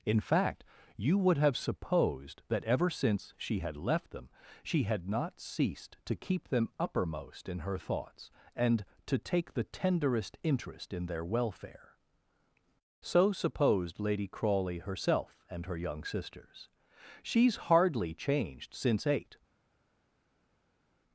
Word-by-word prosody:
In 110 -1 +4
fact - - +1 0.3
you 145 - +3
would 185 -4 +5
have 145 -3 +4
supposed 70 +1 -1
that - - 0
ever 125 +10 +4
since 115 - 0
she - - -2
had 85 -2 -5
left - - -1
them 60 - -12 0.3
she - - +1
had 100 -4 -2
not 105 +3 -2
ceased - - -3
to - - -1
keep 185 -1 -3
them 120 -3 +2
uppermost 75 -5 -3
in 90 0 -4
her 95 +4 -3
thoughts - - -6 0.3
and 120 -4 +2 0.2
to 135 - +1
take 175 +5 -2
the - - 0
tenderest 145 - 0
interest 135 -9 -2
in 90 -1 -3
their 85 -2 -4
welfare. 115 +2 -4 1.0
So 185 +4 +5
supposed 140 - +1
Lady 105 -1 0
Crawley 95 -4 0
herself 95 +1 -1
and 85 0 -7
her 90 -2 -4
young 80 -3 -5
sisters. - - -8 0.5
"She's 240 -1 +3
hardly 160 - +5
changed 115 - -2
since 115 -1 +1
eight 145 -2 0
110 Hz, 135 wpm, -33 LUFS, 90-145 Hz, 1.0 s, would